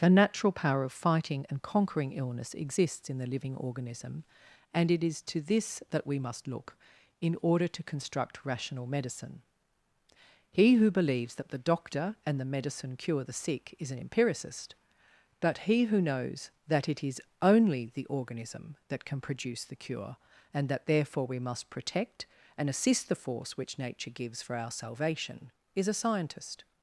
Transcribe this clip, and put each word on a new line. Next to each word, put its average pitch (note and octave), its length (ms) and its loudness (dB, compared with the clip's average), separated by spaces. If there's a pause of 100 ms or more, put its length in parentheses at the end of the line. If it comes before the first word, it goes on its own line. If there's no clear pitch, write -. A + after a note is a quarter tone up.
The E3 80 8
natural G3 420 8
power C#3 320 2
of C3 80 -4
fighting D#3+ 560 0
and C#3 140 -4
conquering D#3 520 0
illness B2 420 -6
exists - 520 -2
in C3 120 -6
the B2+ 80 -4
living C3 280 -4
organism, B2 680 -8 (500)
and E3+ 160 4
it E3+ 140 4
is D#3+ 180 -2
to - 180 -4
this G3+ 520 0
that D3+ 160 0
we C#3+ 100 0
must B2+ 300 -6
look A#2+ 280 -8 (460)
in E3+ 220 2
order E3+ 240 4
to - 160 -8
construct - 600 -4
rational B2+ 440 -6
medicine; C3 560 -6 (1040)
he A3+ 240 8
who A3 160 8
believes C3+ 460 2
that - 140 -8
the C3+ 100 -6
doctor E3+ 560 0 (100)
and C#3+ 140 0
the C3 60 -4
medicine C3 520 -4
cure D3 260 -2
the B2+ 80 -10
sick - 460 -6
is C#3 140 -8
an B2+ 80 -6
empiricist; - 760 -2 (680)
but E3 160 2 (100)
he A#3 160 4
who G#3+ 180 2
knows C3 500 -2 (140)
that D3+ 220 2
it D3+ 160 -2
is C3+ 180 -4 (200)
"only F3+ 520 6
the C#3 120 -6
organism" A#2+ 720 -6 (100)
that C3+ 160 -4
can C#3 160 -6
produce B2+ 460 -6
the B2+ 100 -14
cure, A#2 400 -8 (380)
and C#3+ 160 0
that C3+ 160 -2
therefore D3+ 420 2
we B2+ 120 -4
must B2 300 -8
protect - 560 -6 (320)
and C#3+ 120 0
assist - 400 2
the - 80 2
force B2 400 -8
which - 200 -8
nature A#2+ 340 -8
gives A#2 300 -8
for - 140 -6
our A#2 160 -4
salvation, B2 800 -4 (240)
is F#3+ 140 2
a G#3+ 40 0
scientist. - 720 -4 (200)